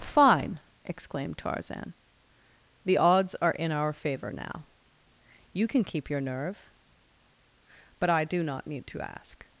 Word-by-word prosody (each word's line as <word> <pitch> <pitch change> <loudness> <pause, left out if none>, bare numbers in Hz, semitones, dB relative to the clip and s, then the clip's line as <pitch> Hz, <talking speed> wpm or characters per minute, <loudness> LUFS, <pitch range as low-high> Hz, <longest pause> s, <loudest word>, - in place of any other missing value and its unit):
"Fine!" 290 -2 +6 0.3
exclaimed - - -7
Tarzan. - - -6 0.9
"The 185 0 +4
odds 185 +2 +6
are 170 - +5
in 165 0 -2
our 150 0 0
favor 145 -3 -4
now. - - -9 0.9
You 210 +5 +1
can 245 +1 +3
keep 155 -7 -6
your 145 -1 -1
nerve? 135 +9 -4 1.4
but 180 - +2
I 160 -2 +4
do 175 +2 -1
not 140 -4 -5
need 145 -4 -9
to - - -9
ask." - - -10
165 Hz, 140 wpm, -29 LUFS, 150-185 Hz, 1.4 s, Fine